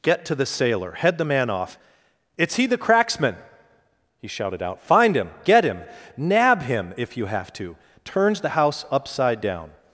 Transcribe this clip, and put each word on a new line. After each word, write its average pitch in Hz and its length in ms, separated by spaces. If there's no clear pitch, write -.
"Get - 240
to 160 100
the 131 100
sailor. 107 480
Head 170 240
the 160 80
man 135 240
off! 92 280
It's 170 180
he 247 100
the 240 120
Cracksman!" 190 580
he 107 80
shouted 92 340
out. 90 200
"Find 208 340
him! 95 140
Get 220 200
him! 95 180
Nab 202 460
him, 104 320
if 120 220
you 110 80
have 98 280
to 87 220
turns 202 380
the 147 80
house 147 400
upside 127 500
down!" 87 320